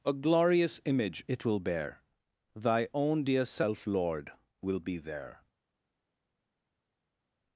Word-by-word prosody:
A 140 - +1
glorious 170 +4 +4
image 120 - 0
it 125 -1 -4
will 105 -3 +2
bear, 80 -5 -4 0.5
Thy 115 +1 +1
own 145 +1 +1
dear 130 -1 +3
Self, 105 -3 -1
Lord, 85 -8 -2 0.3
will 95 0 -2
be 90 -1 -5
there! 80 -2 -11
115 Hz, 110 wpm, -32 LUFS, 90-140 Hz, 0.5 s, glorious